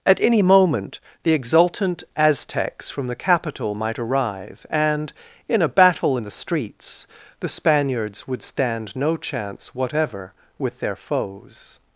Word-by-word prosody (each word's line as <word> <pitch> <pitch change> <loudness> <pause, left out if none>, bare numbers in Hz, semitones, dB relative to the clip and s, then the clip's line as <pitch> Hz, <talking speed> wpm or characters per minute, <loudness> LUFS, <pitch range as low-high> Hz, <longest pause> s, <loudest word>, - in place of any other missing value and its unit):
At 190 - +5
any 230 -3 +5
moment 190 -4 +4 0.2
the 165 - +3
exultant 170 - +2
Aztecs 155 -1 0
from 140 - -5
the 125 0 -4
capital 155 - 0
might 110 +2 -3
arrive 115 -5 -3
and, 150 -1 0 0.3
in 225 -4 +2
a 165 - +3
battle 180 -8 +5
in 125 -3 -2
the 105 - -10
streets, 145 -7 -4 0.3
the - - -4
Spaniards 120 -9 0
would 130 -1 -5
stand 115 -5 -3
no 150 +5 0
chance, 100 -9 -6
whatever, 130 -7 -3 0.3
with - - -4
their - - -3
foes. 100 0 -6
140 Hz, 140 wpm, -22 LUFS, 115-165 Hz, 0.3 s, At